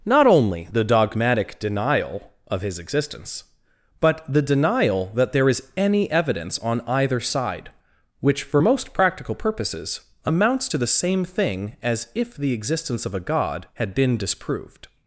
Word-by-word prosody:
not 275 +5 +7
only 95 - +4
the 115 0 +2
dogmatic 115 +1 +2
denial 105 -1 -2 0.2
of 95 - -3
his 95 -4 -5
existence, 145 - -5 0.5
but 160 0 +2
the 150 +2 +4
denial 140 - +2
that 130 +2 +2
there 135 -2 +4
is 130 +1 0
any 200 +1 +2
evidence 125 - 0
on 115 +1 -2
either 130 0 0
side, - - -3 0.5
which 140 0 +2
for 145 -2 +2
most 255 - +2
practical 185 -1 +1
purposes 220 -1 -4 0.2
amounts 225 +11 +2
to 155 - -1
the 120 - 0
same 185 +9 +2
thing 110 - -3
as 115 -1 -2
if 240 +1 -4
the 140 -3 -1
existence 125 +2 -3
of - - -5
a 95 - -3
God 85 - -2
had 95 - -4
been 130 -3 +2
disproved. 100 -3 -5
135 Hz, 155 wpm, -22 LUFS, 110-175 Hz, 0.5 s, not